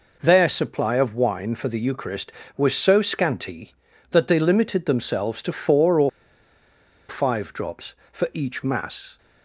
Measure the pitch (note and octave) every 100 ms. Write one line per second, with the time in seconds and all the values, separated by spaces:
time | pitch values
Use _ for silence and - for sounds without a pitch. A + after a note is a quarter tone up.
0 | _ _ C#3 F#3 E3+ - C#3+ - A2+ B2
1 | C3 A2+ A#2+ F#2 G2+ A#2 B2+ A2+ B2 C3
2 | F#2+ G2 - - - - C#3 - - G3+
3 | G#3 - F3 G#2+ - E2 G#2 _ _ _
4 | _ E3+ D#3+ E3 D#3+ G3+ A3+ F#3 D#3 B2+
5 | - G#2 G#2 A2 - - - D3 E3+ E3
6 | C#3 _ _ _ _ _ _ _ _ _
7 | - - C3+ A2+ G2 - F2 E2+ - _
8 | _ - E3+ D#3+ C3+ - C3+ A#2+ D#2 -
9 | - - _ _